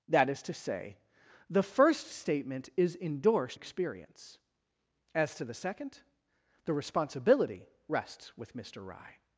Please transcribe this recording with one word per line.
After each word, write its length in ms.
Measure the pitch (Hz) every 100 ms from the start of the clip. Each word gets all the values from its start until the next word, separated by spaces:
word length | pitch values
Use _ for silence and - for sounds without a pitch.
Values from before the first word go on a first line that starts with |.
| -
That 220 | 156 135
is 120 | 139
to 100 | -
say 440 | - - 95 101 101 _ _ _ - _
the 140 | 180
first 460 | 190 - 302 311 -
statement 600 | - - 147 135 131 - -
is 200 | 180 165
endorsed 580 | 175 143 196 220 127
experience; 840 | - - - 170 95 78 - - - _ _ _ _ _ _ _
as 200 | 160 151 -
to 80 |
the 80 | 120
second 480 | 117 180 208 285 - _ _ _ _ _ _
the 80 | -
responsibility 960 | 147 - 175 151 143 127 269 143 95 - _ -
rests 500 | 147 - - - -
with 200 | 113 123
Mister 260 | 104 -
Rye. 360 | 95 87 - - _